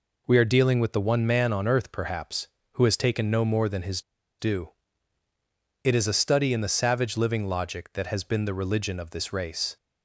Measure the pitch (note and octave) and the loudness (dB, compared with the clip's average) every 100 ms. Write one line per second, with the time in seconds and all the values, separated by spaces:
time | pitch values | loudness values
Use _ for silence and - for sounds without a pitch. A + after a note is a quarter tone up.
0 | _ _ - B2 A2+ B2+ C3 B2 A#2 G#2+ | _ _ 4 4 6 4 4 2 2 0
1 | G2+ A#2 A2+ A#2+ A#2+ G2+ G2+ C3 - - | 0 0 2 2 2 0 2 0 0 -8
2 | F2+ F2 - - - _ _ - A#2+ - | -6 -6 -6 -10 -10 _ _ 2 2 4
3 | B2 A#2 G#2+ A2+ A2+ A2 A2 G2 F2+ F2+ | 0 0 0 0 2 0 0 -2 -6 -8
4 | _ _ _ _ A2 G2 E2 _ _ _ | _ _ _ _ -2 -2 -6 _ _ _
5 | _ _ _ _ _ _ _ _ C3+ A#2+ | _ _ _ _ _ _ _ _ 0 2
6 | G#2 G#2 - C#3+ C#3 A#2 G2+ - A#2+ B2 | 0 -2 2 2 2 0 -2 0 0 0
7 | A#2+ A2 A2+ A2+ G2+ F2+ F2 F2 - - | -2 0 0 0 -2 -2 -4 -8 -10 -8
8 | F#2 G#2 - A2 G#2 F#2+ F#2+ G#2+ G2+ F2+ | -4 -6 -2 -2 -2 -2 -2 -2 -2 -6
9 | E2 E2+ - F#2+ F2 - - - _ _ | -6 -8 -6 -6 -6 -6 -8 -8 _ _